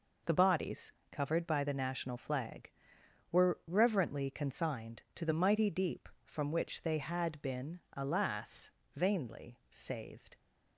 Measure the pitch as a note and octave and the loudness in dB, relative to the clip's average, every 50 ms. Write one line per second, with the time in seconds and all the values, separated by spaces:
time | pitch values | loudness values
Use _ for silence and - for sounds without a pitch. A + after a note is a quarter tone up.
0 | _ _ _ _ _ - D#3 D#3+ F#3 F#3+ F3 - - - A2 - - - _ _ | _ _ _ _ _ 2 4 6 6 6 4 2 0 -4 -4 -4 -6 -8 _ _
1 | _ _ - - C#3+ - D#3+ E3+ E3+ - D#3+ C#3+ C#3+ C#3+ C#3 C#3 C3 C3 C3 - | _ _ -4 -4 -2 2 0 0 2 2 0 0 2 0 0 0 -2 -2 -2 -4
2 | - C3+ B2 - - - D3+ C3+ A#2 - - A2 - - _ _ _ - - - | -4 -6 -6 -6 -4 -2 -2 -2 -2 -4 -8 -12 -16 -18 _ _ _ -20 -20 -20
3 | - - _ _ _ _ - F3+ F3+ F3+ - - _ - E3+ G3+ A3+ A#3+ G#3+ G3+ | -20 -20 _ _ _ _ 4 4 6 6 2 -2 _ -2 4 4 4 6 6 2
4 | E3+ - - C#3+ C#3 C3+ _ - D3 C#3 - - E3+ D#3+ C#3 A#2 A2+ A2+ A#2 - | 2 2 0 -2 -2 -2 _ 0 -2 0 0 0 0 0 0 -4 -6 -10 -12 -12
5 | _ _ _ - D#3+ D#3 E3 D#3+ F3+ G3 G#3+ G#3 A3 G3+ D#3+ F#3 F#3+ E3+ - - | _ _ _ -2 0 0 2 2 4 4 4 4 2 2 2 0 0 0 -2 -4
6 | _ - - _ _ - - - D3 D3 D#3 E3+ - - - - - E3 D#3+ D3+ | _ -20 -20 _ _ -8 -4 -4 -2 0 0 0 -2 -2 -6 -4 -2 -2 -2 0
7 | C3+ C#3 F3 F3 F3 E3 D3+ C#3+ - C3+ B2+ B2+ C3 D3+ F3 F3 _ _ - C#3 | -2 -2 -2 0 0 -2 -2 -4 -6 -4 -4 -4 -4 -6 -8 -10 _ _ -6 -6
8 | C#3 C#3 D#3+ G3 G3 C3+ G#2 G#2 A2+ - - - - - _ _ _ _ _ C#3 | -2 0 0 0 0 0 -2 -4 -2 0 0 0 0 -2 _ _ _ _ _ 0
9 | E3+ G3 G#3+ F3+ C3 A2 G#2+ - D#2 - A#2+ _ _ _ - - - - C3 A2+ | 0 2 2 0 -2 -4 -8 -12 -12 -14 -16 _ _ _ -10 -8 -6 -4 -4 -4
10 | A2+ A2 - - - - - _ _ _ _ _ _ _ _ | -6 -10 -12 -14 -16 -20 -20 _ _ _ _ _ _ _ _